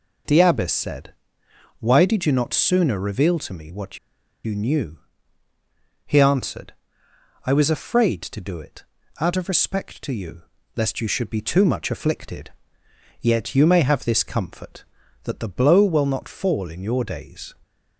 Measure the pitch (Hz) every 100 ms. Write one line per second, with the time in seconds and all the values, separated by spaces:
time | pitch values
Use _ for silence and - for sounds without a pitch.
0 | _ _ - 151 180 123 90 - - 67
1 | - _ _ _ _ _ _ _ 110 135
2 | 185 220 156 131 120 - - 185 165 98
3 | 101 101 156 175 - 87 78 95 98 -
4 | _ _ _ _ 113 104 110 156 85 80
5 | _ _ _ _ _ _ _ _ _ _
6 | - 147 139 139 - - - _ _ _
7 | _ _ _ _ - 143 143 156 - 233
8 | 214 95 - - 92 85 73 - _ _
9 | _ - 165 185 175 180 - 190 - -
10 | - 117 87 - _ _ _ - 110 -
11 | 110 - 117 110 - - 202 104 - 117
12 | 151 - - - - - _ _ _ _
13 | _ - 117 113 - 131 156 180 135 143
14 | - 113 - 117 92 - - - _ _
15 | _ _ - - 110 - 131 185 208 156
16 | 139 135 - - 190 127 87 85 98 127
17 | 107 76 67 - - - _ _ _